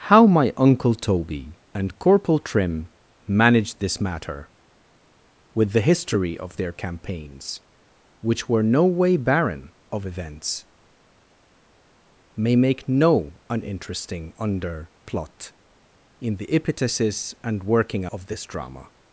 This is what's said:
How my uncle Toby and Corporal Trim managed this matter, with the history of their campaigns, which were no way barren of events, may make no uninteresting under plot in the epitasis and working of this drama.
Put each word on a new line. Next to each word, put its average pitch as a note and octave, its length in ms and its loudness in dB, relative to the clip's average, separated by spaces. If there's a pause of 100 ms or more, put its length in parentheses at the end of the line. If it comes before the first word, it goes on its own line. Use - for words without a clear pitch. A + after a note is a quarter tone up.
How A3 200 8
my E3 320 6
uncle C3 380 4
Toby D#2+ 640 -4 (160)
and G2 240 -4
Corporal F#3 400 4
Trim F2 500 0 (380)
managed A2+ 520 4
this F#2+ 220 -4
matter, D#2+ 480 -6 (1040)
with A2 180 2
the G#2+ 160 2
history G2 520 0
of - 180 -12
their F2+ 140 -4
campaigns, D#2+ 920 -10 (580)
which A2+ 300 -2
were A2+ 140 4
no A#2+ 200 4
way F3+ 320 2
barren B2 540 -2 (220)
of G2+ 160 -6
events, E2+ 580 -10 (1700)
may A#2 220 0
make C3 320 0
no B2+ 460 2 (160)
uninteresting F2+ 880 -8
under F2+ 500 -6 (160)
plot - 480 -10 (680)
in A2 160 -4
the G#2 120 -10
epitasis B2 840 -2 (100)
and G#2+ 180 -4
working G#2+ 460 0
of F#2 180 -12
this - 180 -10
drama. C2 440 -12 (240)